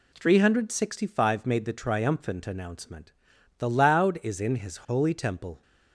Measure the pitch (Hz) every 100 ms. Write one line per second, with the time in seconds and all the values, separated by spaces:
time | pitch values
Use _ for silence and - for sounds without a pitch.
0 | _ - 165 196 208 226 220 - 208 -
1 | 208 - 110 110 117 117 110 113 123 107
2 | 117 156 - 92 101 95 87 87 - 80
3 | 78 _ _ _ _ _ 120 120 143 156
4 | 190 165 113 92 107 127 98 - - 123
5 | 156 165 117 90 90 80 _ _ _